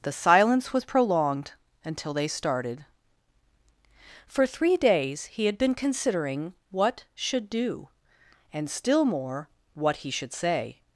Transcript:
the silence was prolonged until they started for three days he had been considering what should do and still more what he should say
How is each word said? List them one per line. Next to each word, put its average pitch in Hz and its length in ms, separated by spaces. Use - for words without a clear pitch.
the 147 80
silence 214 600
was 262 120
prolonged 156 640
until 156 280
they 147 140
started 131 580
for 269 200
three 339 300
days 156 480
he - 200
had 208 120
been 262 180
considering 175 800
what 196 420
should 233 360
do 226 400
and 151 180
still 285 360
more 139 440
what 151 240
he 135 140
should - 220
say 135 480